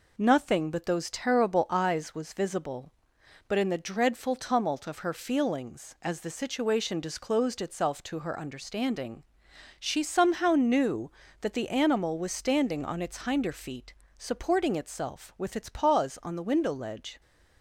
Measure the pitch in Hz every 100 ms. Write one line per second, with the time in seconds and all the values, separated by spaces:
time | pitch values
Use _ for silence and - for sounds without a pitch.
0 | _ - 214 285 - 185 156 165 - 175
1 | 165 - 254 247 214 180 - 180 185 160
2 | 156 160 156 - 196 185 151 127 139 _
3 | _ _ _ - _ 202 190 175 165 190
4 | 247 240 254 254 - 254 185 139 - 151
5 | 175 165 - 262 277 147 123 139 - -
6 | 165 160 165 - 269 - 220 220 - 170
7 | 156 - - 220 247 - 180 - 160 143
8 | - 160 160 - 151 135 - 208 262 208
9 | 123 113 _ _ _ - - - - 302
10 | 302 - 349 339 349 311 240 254 247 117
11 | 120 - - _ 214 247 226 254 311 247
12 | 170 160 180 - - 269 254 151 143 170
13 | 175 - 247 285 202 - - 127 - -
14 | _ _ - 247 - 359 330 170 - -
15 | 143 - - - 190 214 - - 302 285
16 | 139 - 170 170 175 302 269 135 113 110
17 | - - _ _ _ _